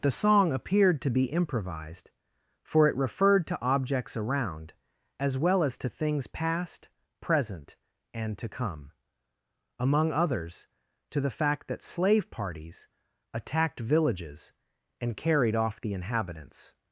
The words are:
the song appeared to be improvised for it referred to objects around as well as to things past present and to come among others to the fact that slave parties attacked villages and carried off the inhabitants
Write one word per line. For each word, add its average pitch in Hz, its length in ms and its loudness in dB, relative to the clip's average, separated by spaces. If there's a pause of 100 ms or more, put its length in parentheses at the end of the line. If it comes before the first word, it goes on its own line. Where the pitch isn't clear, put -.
the 143 100 2
song 208 400 4
appeared 185 520 2
to 139 80 2
be 127 140 4
improvised 90 840 -4 (540)
for 156 240 4
it - 80 2
referred 190 520 2
to - 140 -4
objects 131 560 0
around 107 560 -2 (460)
as 135 180 0
well 175 260 2
as 135 140 0
to 127 120 -2
things 151 360 -2
past 165 640 -6 (300)
present 107 560 -2 (360)
and 110 280 -4
to 107 100 -6
come 82 460 -6 (880)
among 143 320 2
others 120 560 -2 (420)
to 147 100 -2
the 131 120 0
fact 147 360 -2
that - 140 -6
slave 202 480 2
parties 82 580 -8 (460)
attacked 160 460 -2
villages 110 760 -2 (480)
and 120 140 -2
carried 135 400 2
off 113 260 0
the 104 120 -2
inhabitants 90 840 -6 (160)